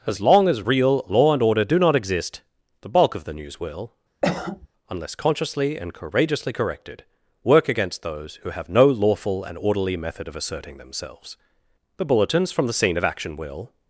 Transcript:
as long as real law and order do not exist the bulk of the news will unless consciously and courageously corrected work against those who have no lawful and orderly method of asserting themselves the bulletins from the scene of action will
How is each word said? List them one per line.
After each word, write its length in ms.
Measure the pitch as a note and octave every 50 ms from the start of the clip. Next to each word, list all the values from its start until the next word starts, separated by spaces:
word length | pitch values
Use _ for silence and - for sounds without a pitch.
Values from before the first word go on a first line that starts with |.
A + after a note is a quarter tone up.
| _
as 120 | - G#2 E2+
long 300 | F#2+ B2+ F3 G3+ G3 F3+
as 180 | C#3+ A2 F2+
real 380 | A2+ C3 C3 B2+ C3+ C#3 C3+ - -
law 240 | F#2 A2+ C#3+ D#3 D3+
and 80 | C3+
order 240 | A#2 A2 A2 - G#2
do 120 | G2 D#3
not 180 | F3+ F3+ E3 D3
exist 460 | C3 G2+ F#2 F#2+ E2+ - - - - _ _ _ _ _ _ _ _
the 80 | - G#2
bulk 260 | A#2+ F3+ D#3 C3 -
of 100 | G2 -
the 80 | - D#2
news 260 | D2+ D2 D2 - -
will 320 | - D#2+ D2 F2+ A2 A#2 _ _ _ _ _ _ - F3+ - - - F3 G3 - - _ _ _ _ _
unless 240 | - F2 D#2+ - -
consciously 640 | - - D3+ D3+ - D#3+ - - C#3+ C#3 C#3+ D#3 -
and 160 | F2 F2 -
courageously 580 | - - D#2 F2 A#2 D#3 D3+ D3+ - - C3+
corrected 520 | A#2 - A2+ F#2 D2 - _ - - - _ _ _ _ _ _ _ _ _
work 240 | A2 C#3 D#3+ D#3 -
against 340 | A#2+ A2 G2 F2+ - -
those 380 | - E2+ D#2 D2+ D2+ D#2 - -
who 80 | - F#2
have 180 | F2 F2 E2 -
no 200 | F2 A2+ C3+ C#3+
lawful 560 | C3 G#2+ G2+ G#2+ G2+ - - G#2 F#2+ F#2+ F#2
and 120 | - F2 D#2+
orderly 380 | - G#2 G#2 G2+ F#2+ F#2+ F#2
method 300 | E2+ D#2+ E2 - - E2
of 80 | D#2+ D2
asserting 440 | D2+ - - - - - D2+ C#2+ C2
themselves 580 | B1+ C2 C2 - - B1+ A#1 _ _ - - _ _ _ _ _ _ _ _ _ _ _ _ -
the 80 | F#3+
bulletins 440 | C#3 C3+ G#2+ G2+ - - E3+ F#3 F3
from 160 | - - C#3+
the 60 | A#2
scene 260 | A2+ - A2+ F#2+ E2+ F2
of 60 | F2
action 320 | E2+ D#2+ - - E2+ D2+
will 360 | D2+ D#2+ C#2+ C2+ D#2 A2 - _ _ _